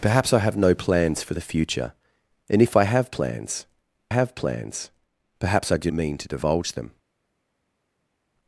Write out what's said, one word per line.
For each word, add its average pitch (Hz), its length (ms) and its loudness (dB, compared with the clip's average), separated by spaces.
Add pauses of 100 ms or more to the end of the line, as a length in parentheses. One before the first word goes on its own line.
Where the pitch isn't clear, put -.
Perhaps 123 320 2
I 120 60 6
have 107 180 0
no 92 160 6
plans 87 480 0
for - 140 -8
the 85 60 -6
future; 73 520 -4 (560)
and 104 120 4
if 120 140 4
I 101 100 8
have 123 260 0
plans 58 560 -6 (420)
have 123 260 -2
plans, 57 560 -8 (500)
perhaps 98 320 0
I 82 60 2
do 82 120 -2
mean 78 280 -4
to - 100 -14
divulge 78 440 -2
them." 60 200 -12 (1600)